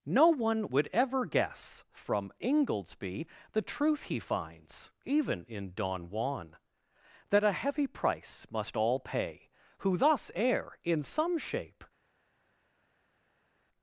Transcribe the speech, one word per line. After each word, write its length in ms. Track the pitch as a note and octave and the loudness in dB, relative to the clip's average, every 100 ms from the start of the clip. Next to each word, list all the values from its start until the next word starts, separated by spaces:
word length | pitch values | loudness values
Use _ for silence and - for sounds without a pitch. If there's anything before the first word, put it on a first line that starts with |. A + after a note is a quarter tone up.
No 240 | - G#3 E4 | 0 6 6
one 440 | D4 A3 A3 G#3+ | 6 2 0 2
would 180 | C3 D3 | 0 2
ever 320 | - B3+ C4 | 2 2 0
guess 580 | F#3 C3+ F2+ - - - - | 2 2 0 -4 -12 -12 -16
from 420 | - - G#2+ G2 - | -16 -2 -2 -2 -4
'Ingoldsby' 880 | A3+ D4+ B3+ G#2+ F#2 - F#2+ G2 D#3+ - - | 2 2 2 0 -4 -8 -6 -6 -8 -14 -4
the 100 | G#3+ | -4
truth 420 | - - D4+ D4+ | -4 0 2 0
he 140 | - B2 | -2 -4
finds 760 | - G2+ E2 E2 - - - _ | 0 -2 -2 -10 -16 -16 -16 _
even 400 | - D4 A3 G2 E2 | 0 0 2 -2 -2
in 260 | G#2+ F#2+ | -6 -6
'Don 360 | F#2+ F#2+ F#2 F2 | -2 -2 -2 -4
Juan,' 480 | G#2 B2+ C3 D#2+ - _ _ _ _ - - _ | -4 -2 -4 -8 -16 _ _ _ _ -20 -20 _
that 120 | G#3 | 4
"A 100 | G#3 | 4
heavy 340 | F#3 C4+ D4 C#4+ | 2 -2 0 -4
price 600 | - C3 E2 - - - | 0 0 0 -8 -16 -4
must 260 | A2 G#2 A#2 | -4 -2 0
all 240 | A2 C3 | 2 0
pay 480 | - B2+ F2+ D#2 _ _ _ _ | -2 -2 -2 -6 _ _ _ _
who 180 | G3 | 0
thus 360 | F3+ C#4 D4 - | 2 2 2 -2
err, 440 | - B3 D#3 D#2+ - | -2 0 0 -4 -8
In 200 | E3+ D#3+ | -2 0
some 360 | C#3+ - E4+ E4+ | 0 0 0 0
shape." 460 | - A2+ E2+ _ - _ _ _ _ _ _ _ _ _ _ _ _ _ _ _ _ _ _ _ | -2 -4 -4 _ -20 _ _ _ _ _ _ _ _ _ _ _ _ _ _ _ _ _ _ _